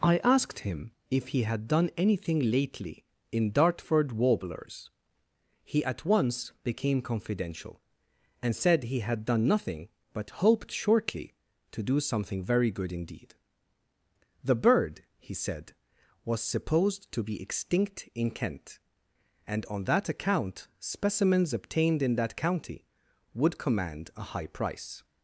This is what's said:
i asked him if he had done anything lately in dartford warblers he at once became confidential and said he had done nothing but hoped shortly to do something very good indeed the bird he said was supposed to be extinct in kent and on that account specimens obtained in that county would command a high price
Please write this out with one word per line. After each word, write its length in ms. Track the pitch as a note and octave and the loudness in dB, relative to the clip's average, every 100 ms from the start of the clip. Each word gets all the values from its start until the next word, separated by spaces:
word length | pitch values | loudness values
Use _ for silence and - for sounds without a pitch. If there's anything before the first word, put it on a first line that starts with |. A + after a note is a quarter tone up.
i 140 | E3+ E3+ | 4 4
asked 360 | A#3+ C4 - - | 4 4 2 -6
him 340 | G2+ D#2+ G2+ _ _ | -6 -6 -8 _ _
if 160 | C3+ - | -2 0
he 160 | C3+ | 0
had 240 | A2 A2+ A2 | 0 -2 0
done 240 | D#3 E3+ | 2 2
anything 440 | - G3 G3+ - D#3+ | 2 2 2 2 2
lately 640 | A#2+ B2+ C#3+ - F2 D#2 _ _ _ | 2 2 0 -6 -10 -10 _ _ _
in 200 | A#2 G#2+ | 0 2
dartford 600 | A2 E3+ E3+ - D#3 D3 | 4 4 2 0 2 2
warblers 760 | A2 B2+ A2 F2+ - - - - _ _ _ _ _ _ _ | 2 4 2 0 -8 -12 -16 -20 _ _ _ _ _ _ _
he 220 | - D3 | -2 -2
at 220 | C3 B2+ E3 | 0 -4 2
once 480 | G#3 B2+ - - _ | 2 2 -2 -10 _
became 380 | B2 A#2 C#3+ C3+ | -6 -2 0 0
confidential 800 | - A2+ - F#2+ E2+ E2 - E2+ _ _ _ _ _ _ | -2 -4 -4 -4 -4 -6 -14 -18 _ _ _ _ _ _
and 140 | A#2+ A2+ | -2 0
said 280 | F3+ E3 | 2 2
he 160 | A#2 B2+ | 2 -4
had 260 | G2 A2+ A2 | -2 -4 0
done 200 | A#2 A#2 | 2 4
nothing 440 | G#3 - D#2+ - _ _ | 2 0 -8 -10 _ _
but 260 | G#2+ G#2 - | -8 -8 2
hoped 320 | G3+ A3+ - | 4 4 0
shortly 640 | - - A3 - D#2+ - _ _ _ _ | -4 2 2 2 -8 -10 _ _ _ _
to 100 | - | -6
do 180 | G#2 C#3+ | 0 0
something 420 | - A2+ G2+ F#2+ | 0 -2 -2 -4
very 280 | F#2+ A#2+ A#2+ | 0 2 2
good 240 | G#2 F#2 | 0 -4
indeed 400 | F2 E2+ D#2 - - _ _ _ _ _ _ _ _ _ _ | -4 -8 -10 -16 -20 _ _ _ _ _ _ _ _ _ _
the 140 | B2+ A#2 | -2 2
bird 460 | G#3+ A#3 E2+ D#2 _ _ | 4 4 0 -6 _ _
he 160 | - | -12
said 400 | F#2+ - D#2 D#2 _ _ _ _ _ | -6 -6 -6 -10 _ _ _ _ _
was 180 | - A2+ | -4 -4
supposed 680 | - A2 - D#3+ G3+ F#3+ _ | -2 -4 0 2 2 -2 _
to 100 | - | -6
be 200 | G#2+ G#2+ | -4 -6
extinct 680 | G2+ - - F3 G3+ - - | -6 -8 0 0 0 -4 -12
in 160 | A#2 A#2 | -2 -2
kent 500 | - G#2 C#2 - - _ _ _ _ _ _ - | 0 -6 -6 -16 -20 _ _ _ _ _ _ -4
and 200 | G#2+ - | -4 -2
on 180 | G2+ | -4
that 240 | F#2+ E3 F#3 | 0 0 0
account 600 | - G3 F#3 G2 - - _ | -4 0 0 -2 -8 -20 _
specimens 720 | - - G3+ - F#3+ F#3 E3+ | -12 -2 -2 2 4 4 2
obtained 500 | A#2 - D#3+ D#3+ D#3+ | -2 -2 0 2 2
in 140 | C3 A#2 | 2 2
that 220 | A2+ - | 0 -2
county 480 | E3 F3+ - E2 _ _ _ _ _ | -2 -2 -4 -14 _ _ _ _ _
would 240 | A2+ D#3+ - | 0 0 2
command 540 | C#3+ G#2+ F2 D#2 E2 - | 0 0 0 -6 -12 -12
a 60 | |
high 240 | G2+ F#2+ D#2+ | -8 -6 -8
price 580 | - G2+ - - - _ _ | -4 -4 -4 -14 -16 _ _